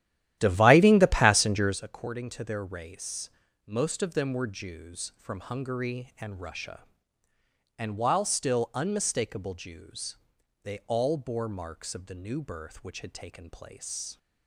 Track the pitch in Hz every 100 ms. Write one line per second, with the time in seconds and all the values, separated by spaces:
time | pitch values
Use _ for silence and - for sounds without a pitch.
0 | _ _ _ _ 104 87 110 151 208 214
1 | 180 - 113 104 110 101 101 95 107 -
2 | 120 117 120 - 113 104 95 90 82 98
3 | - - - _ _ _ - 107 156 -
4 | 185 160 139 127 123 101 98 82 82 87
5 | - _ - 98 - 123 127 127 123 123
6 | 127 - 107 95 85 - - 50 - _
7 | _ _ _ _ _ _ _ - 110 104
8 | 120 175 208 - 139 123 117 127 175 208
9 | - - 113 107 98 90 90 82 87 117
10 | - - _ _ _ _ 104 104 - 117
11 | 131 160 127 113 113 95 82 80 - 92
12 | 92 90 95 143 143 82 78 - 92 -
13 | 95 - 90 - 87 - - - - -
14 | - - _ _